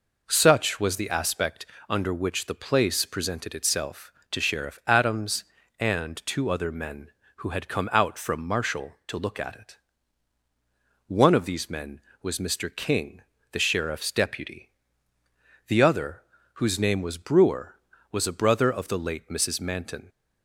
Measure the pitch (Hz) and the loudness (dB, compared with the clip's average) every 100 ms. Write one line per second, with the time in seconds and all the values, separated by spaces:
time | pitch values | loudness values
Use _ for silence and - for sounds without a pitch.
0 | _ _ _ - 170 139 - - 101 92 | _ _ _ 6 6 6 2 0 -2 0
1 | 101 82 80 - 85 - - - - 104 | -2 -2 -2 -2 -4 -4 -20 -20 -4 -2
2 | 92 87 92 - - 87 - 135 104 - | 0 -2 -2 -4 -8 -10 0 2 4 0
3 | - - 90 85 - 80 - 87 71 - | -4 -4 -4 -6 -8 -4 -2 0 -4 -10
4 | - _ _ - - 78 71 - - 117 | -20 _ _ -4 -2 -2 -6 -6 2 4
5 | 120 110 104 - - _ _ _ 113 90 | 4 -2 -4 -6 -8 _ _ _ -2 0
6 | 80 82 - - 127 90 85 80 78 71 | -4 -8 -6 -4 -2 0 -2 -4 -8 -10
7 | 73 _ _ - 98 90 - - 95 110 | -16 _ _ -10 -6 -6 -4 -4 2 4
8 | 92 - - 80 82 110 117 73 69 - | 2 -2 -4 -4 -2 -2 -2 -4 -8 -14
9 | - 87 87 - 65 - - - _ _ | -10 -6 -6 -6 -10 -10 -20 -20 _ _
10 | _ _ _ _ _ _ _ _ _ _ | _ _ _ _ _ _ _ _ _ _
11 | _ 95 147 147 90 87 - 78 71 71 | _ 4 6 6 2 -6 -6 -8 -10 -14
12 | _ _ 95 - 90 - 87 - - 127 | _ _ -6 -4 -4 -4 -6 -6 0 0
13 | 71 - _ _ _ - - 95 80 78 | -2 -14 _ _ _ -2 0 0 -2 -4
14 | - - 95 - - - _ _ _ _ | -2 0 0 -2 -12 -14 _ _ _ _
15 | _ _ _ _ _ _ - 107 143 107 | _ _ _ _ _ _ 0 6 6 4
16 | 71 - _ _ _ - 117 98 104 98 | -4 -10 _ _ _ -2 -2 2 2 2
17 | 87 85 - 160 151 65 - _ _ _ | -2 -8 2 6 6 4 -10 _ _ _
18 | _ 104 95 85 107 113 127 110 - 95 | _ -4 -4 2 4 6 4 0 -4 -2
19 | 82 80 _ 82 - - 90 90 82 - | -2 -6 _ -4 -2 -2 -4 -4 -6 -12
20 | 95 _ _ _ | -14 _ _ _